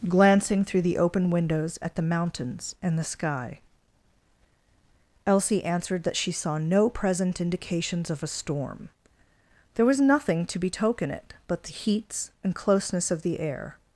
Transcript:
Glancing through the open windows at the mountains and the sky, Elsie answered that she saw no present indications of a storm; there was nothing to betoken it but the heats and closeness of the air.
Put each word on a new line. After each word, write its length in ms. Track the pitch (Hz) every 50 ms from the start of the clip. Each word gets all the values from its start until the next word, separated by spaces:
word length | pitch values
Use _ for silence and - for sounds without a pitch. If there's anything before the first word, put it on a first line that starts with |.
| -
Glancing 580 | 175 175 180 196 196 196 202 - - 208 196 196
through 160 | - - 185
the 160 | 170 180 -
open 320 | - 175 170 - 196 180 175
windows 480 | 170 175 170 160 160 156 156 165 - -
at 140 | - 165 _
the 60 | -
mountains 760 | 160 165 170 170 175 175 - - 123 123 - - - - - _
and 160 | - 180 160
the 60 | 160 160
sky, 560 | - - - - 156 143 131 123 120 143 - _ _ _ _ _ _ _ _ _ _ _ _ _ _ _ _ _ _ _ _ _ _ _ _ _ _ _ _ _ _ _ _ _
Elsie 360 | 202 196 196 - - 214 185 -
answered 400 | 170 175 175 - - 190 180 165
that 140 | 175 -
she 140 | - - 180
saw 260 | 165 - - 170 151
no 320 | 156 156 160 185 202 214 -
present 500 | - - - 190 185 170 190 185 175 -
indications 720 | 175 175 175 - - - 175 170 165 - 180 170 165 175
of 140 | 160 139 160
a 40 |
storm; 640 | 147 - - - - 143 143 131 - - - - - _ _ _ _ _ _ _ _ _ _ _ _ _ _ _ _ _
there 100 | - 226
was 160 | 247 277 269
nothing 460 | 277 269 277 294 - - 165 165 175
to 120 | - - 180
betoken 520 | 180 185 - - 214 220 240 - 170 143
it 240 | - - - _ - - _
but 160 | - 180 170 -
the 80 | -
heats 600 | - - - 220 208 220 226 _ - - - - _ _ -
and 120 | 190 175
closeness 560 | - - 208 196 196 - - - 175 - -
of 100 | 180 160
the 180 | - 175 170 -
air. 380 | 160 151 135 - - 143 - _ _ _ _